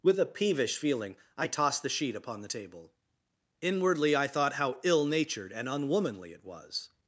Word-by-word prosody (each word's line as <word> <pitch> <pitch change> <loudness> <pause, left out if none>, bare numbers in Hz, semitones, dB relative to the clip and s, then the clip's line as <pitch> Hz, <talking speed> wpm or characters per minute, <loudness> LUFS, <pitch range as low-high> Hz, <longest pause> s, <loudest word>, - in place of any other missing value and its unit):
With 190 +1 +6
a - - +5
peevish 205 -1 +1
feeling 110 -10 -1 0.2
I 160 - 0
tossed 145 -2 +1
the 135 - -2
sheet 135 -6 -1
upon 115 -4 -9
the 105 - -13
table. 85 -5 -9 0.7
Inwardly 180 -4 +3
I 140 -1 +3
thought 145 0 +2
how 140 -3 -1
ill 165 -5 +5
natured 150 -10 -1
and 115 +4 -6
unwomanly 140 - -1
it - - -22
was. - - -8
145 Hz, 180 wpm, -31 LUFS, 115-160 Hz, 0.7 s, With